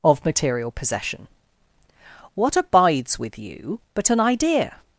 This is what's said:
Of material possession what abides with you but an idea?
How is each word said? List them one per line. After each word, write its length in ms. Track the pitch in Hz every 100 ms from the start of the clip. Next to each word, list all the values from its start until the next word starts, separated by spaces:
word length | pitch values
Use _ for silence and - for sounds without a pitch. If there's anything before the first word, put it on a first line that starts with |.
Of 220 | 160 143
material 460 | 160 - 143 120 117
possession 560 | - - 104 - - - _ _ _ _ _ _ _ - - -
what 220 | - 247
abides 640 | - - 185 180 143 123 -
with 200 | 117 -
you 420 | 107 - 131 220 _
but 160 | - -
an 100 | 233
idea? 640 | 226 247 320 302 123 - _